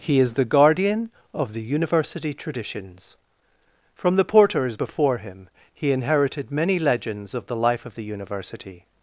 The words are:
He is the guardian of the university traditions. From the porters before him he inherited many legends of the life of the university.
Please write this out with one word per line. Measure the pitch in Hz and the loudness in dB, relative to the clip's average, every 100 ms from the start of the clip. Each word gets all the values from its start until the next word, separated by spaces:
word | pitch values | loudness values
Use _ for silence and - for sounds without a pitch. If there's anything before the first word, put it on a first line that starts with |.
He | - 139 | 2 4
is | 127 | 4
the | 113 | 2
guardian | 117 143 147 160 196 214 226 _ _ | 2 6 6 6 0 0 -4 _ _
of | - 120 | -6 -4
the | 110 | -6
university | 110 147 160 165 147 165 151 | -4 -2 0 0 0 -6 -8
traditions. | 143 - 127 104 110 95 90 - _ _ _ _ _ _ _ _ | -8 -8 -8 -8 -10 -12 -18 -20 _ _ _ _ _ _ _ _
From | - 180 | -2 2
the | 185 | 2
porters | 190 214 202 156 127 | 6 6 6 4 -2
before | 107 131 - 143 120 | -2 -6 0 0 0
him | 98 95 92 _ _ | -6 -14 -20 _ _
he | _ 147 | _ -2
inherited | 131 123 151 139 - 120 | 0 2 2 0 -2 -6
many | 143 175 185 | -4 -2 0
legends | 156 120 117 104 101 | 0 0 -2 -8 -8
of | 123 - | -10 -6
the | 113 | 0
life | 117 120 | 0 0
of | - | -6
the | - | -10
university. | 107 104 98 101 - 110 95 87 _ _ | -8 -8 -6 -8 -8 -12 -14 -16 _ _